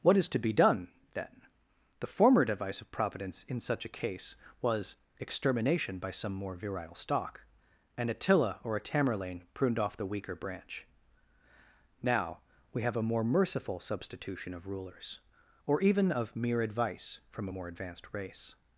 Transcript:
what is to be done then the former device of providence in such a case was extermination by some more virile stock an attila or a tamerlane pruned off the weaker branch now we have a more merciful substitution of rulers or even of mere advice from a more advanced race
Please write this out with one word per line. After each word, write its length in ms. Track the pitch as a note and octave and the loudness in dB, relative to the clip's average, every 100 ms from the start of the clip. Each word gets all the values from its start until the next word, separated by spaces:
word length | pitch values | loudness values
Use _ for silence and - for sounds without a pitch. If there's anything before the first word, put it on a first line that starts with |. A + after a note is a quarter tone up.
what 160 | E3 G3 | 8 6
is 100 | - | 4
to 100 | B2 | 0
be 140 | A2 | 2
done 360 | A2 G3+ A2 F2+ _ _ | 6 6 4 -4 _ _
then 280 | - - - - _ _ _ _ _ | -8 -8 -14 -20 _ _ _ _ _
the 80 | - | -10
former 360 | - A3+ A#3 | 6 8 8
device 380 | A2+ G2 G2 - | 4 0 -4 -6
of 100 | - | -8
providence 540 | - G#2 - F#2+ - - | -2 -2 0 -8 -8 -6
in 120 | B2 | -6
such 260 | - A2+ | -2 -4
a 100 | - | -4
case 400 | - A#2 F#2 - - - - | -6 -6 -6 -10 -12 -18 -2
was 360 | B2 A2 F#2+ - _ _ | 0 0 -4 -12 _ _
extermination 800 | C3 - C#3 B2 A#2 E3+ - F#2 | -8 0 2 2 2 2 -2 -6
by 100 | F#2+ | -4
some 240 | - G#2 | -2 -2
more 220 | G2 G2 | -4 -6
virile 400 | F2+ G#2 F#2+ E2 | -6 -4 -6 -6
stock 500 | - - C#3+ F#2 - - _ _ _ _ - | -10 -2 -2 -2 -12 -20 _ _ _ _ -6
an 120 | A#2+ | -4
attila 500 | A2+ - F#3+ A2 - | -2 4 6 4 0
or 120 | A2+ | -4
a 60 | G#2+ | -4
tamerlane 600 | - D3 C3+ G#2 F#2 F2+ - | 0 2 2 2 -4 -6 -12
pruned 240 | - C3 A#2 | 0 2 2
off 200 | G#2 - | -2 -2
the 100 | G2 | -4
weaker 280 | G#2 G2 | -4 -6
branch 520 | F2 G2 F2+ - - - _ _ _ _ _ _ - - _ _ _ | -8 -6 -8 -12 -16 -16 _ _ _ _ _ _ -20 -20 _ _ _
now 380 | B2 A#2+ E2+ E2+ _ _ _ | 2 2 0 -8 _ _ _
we 80 | B2 | -2
have 160 | A#2 A2+ | -2 0
a 60 | |
more 200 | A2+ A2+ | 0 2
merciful 560 | A2+ D#3+ F#3 C3 - F2+ | 2 2 2 -2 -4 -8
substitution 760 | - G2 - F#2+ - F#2 - | -6 -6 -6 -10 -8 -8 -8
of 100 | F2+ | -10
rulers 540 | F#2+ G2 F#2 - - - _ _ _ _ - | -8 -8 -8 -12 -14 -14 _ _ _ _ 0
or 140 | D3 | 2
even 300 | G3 G3+ F#3+ | 4 4 2
of 240 | B2+ A2 | 0 -2
mere 280 | A2+ A#2+ A#2+ | -2 0 0
advice 560 | A2+ G#2+ A2+ F#2 - - _ | 0 0 0 -2 -8 -10 _
from 180 | - G2 | -8 -6
a 60 | |
more 160 | F#2+ F2 | -6 -8
advanced 460 | F2 F#2 F2 - | -8 -10 -10 -10
race 420 | G#2 F#2+ - - - _ | -8 -8 -12 -16 -18 _